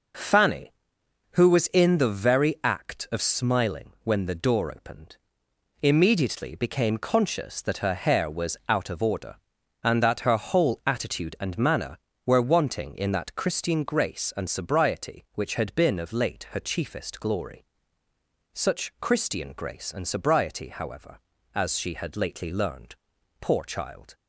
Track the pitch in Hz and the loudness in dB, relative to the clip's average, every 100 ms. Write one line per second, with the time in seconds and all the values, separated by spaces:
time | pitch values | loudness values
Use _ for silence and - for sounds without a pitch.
0 | _ - - 202 196 90 - _ _ _ | _ -12 4 6 6 0 -12 _ _ _
1 | _ _ _ - 180 175 - 180 175 175 | _ _ _ 6 8 6 4 4 6 6
2 | 123 101 113 131 151 - 127 98 - - | 4 4 4 4 2 0 -2 -2 -8 -14
3 | - 110 - - 123 123 113 73 - _ | -6 -4 -4 -2 2 2 2 -2 -12 _
4 | - 104 90 87 127 113 80 - - - | 0 0 0 0 2 2 0 -6 -16 -18
5 | 78 - _ _ _ _ _ _ 147 151 | -18 -20 _ _ _ _ _ _ 4 6
6 | 190 208 127 - 64 - 117 - 113 110 | 6 4 0 -2 -10 -6 -4 0 0 0
7 | - 226 214 - - - - - 98 90 | 0 2 2 -2 -8 -8 -6 -2 -2 -2
8 | - 117 80 80 85 - - 107 - 82 | 2 2 0 -4 -4 -6 -2 -2 -2 -2
9 | 110 95 53 - _ _ _ _ 117 117 | -2 -2 -8 -18 _ _ _ _ 0 4
10 | 117 117 131 113 - 185 151 - - 123 | 2 2 2 0 2 2 2 2 -2 -4
11 | - - 82 - 98 87 135 147 69 78 | -6 -6 -8 -6 -6 0 0 0 -4 -12
12 | _ _ - 127 123 170 143 - 73 - | _ _ 2 2 4 2 2 -4 -8 -2
13 | 101 95 - - 180 - - 160 143 151 | 0 0 -4 -6 -4 -4 -2 -2 0 0
14 | 110 - - - 95 - 87 156 147 87 | 0 -2 -6 -4 -4 -6 0 2 2 0
15 | - - _ - 104 - 107 - 165 92 | -10 -14 _ -6 -4 -2 -2 2 2 0
16 | 85 113 110 - - 101 - - 135 - | -4 -2 -2 -4 -8 -8 -4 -4 -4 -8
17 | - - 110 98 80 - _ _ _ _ | -12 -6 -4 -2 -4 -14 _ _ _ _
18 | _ _ _ _ _ - - - - _ | _ _ _ _ _ -2 -2 -2 -8 _
19 | - 240 - 87 67 67 73 - - 95 | 0 0 0 -6 -8 -8 -10 -8 -12 -8
20 | 90 98 139 156 87 - 64 - 73 65 | -6 -4 0 0 0 -6 -12 -10 -10 -10
21 | 76 - _ _ _ 104 90 - 90 78 | -18 -20 _ _ _ -4 -2 -2 -6 -8
22 | 85 104 92 - 85 95 95 67 58 - | -8 -4 -6 -4 -6 -2 -4 -6 -18 -20
23 | _ _ _ _ - 113 73 - 65 50 | _ _ _ _ -2 -2 -2 -8 -8 -12
24 | - - | -20 -20